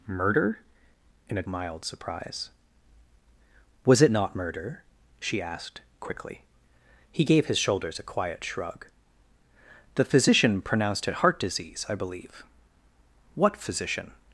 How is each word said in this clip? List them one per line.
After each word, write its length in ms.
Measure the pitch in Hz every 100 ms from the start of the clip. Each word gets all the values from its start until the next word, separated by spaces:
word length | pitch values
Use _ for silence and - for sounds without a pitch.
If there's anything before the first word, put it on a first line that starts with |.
"Murder?" 540 | - 92 95 135 196 220 _ _ _ _ _ _ -
in 80 | 98
a 60 | 90
mild 380 | 90 90 82
surprise. 640 | - - - 85 - - - _ _ _ _ - _ _ _ _ _ - _ _
"Was 160 | - 120
it 100 | 147
not 260 | 107 98
murder?" 480 | 95 87 82 98 160 _ _ _ _
she 220 | - 107
asked, 400 | 85 82 - - _ _
quickly. 420 | - - - - _ _ _ _ _ - _
He 120 | -
gave 220 | 151 160
his 140 | - 101
shoulders 400 | - 98 85 -
a 40 |
quiet 400 | - - 90 82
shrug. 440 | - - 85 - - _ _ _ _ _ _ _ - - _
"The 100 | -
physician 560 | 131 135 175 240 127 98
pronounced 460 | - 110 104 98 -
it 80 |
heart 240 | 87 180 -
disease, 460 | 95 - 85 - -
I 80 |
believe." 480 | 101 95 90 - - - _ _ _ _ _ _ _ _
"What 220 | - 202 -
physician?" 560 | - 95 90 - 92 - _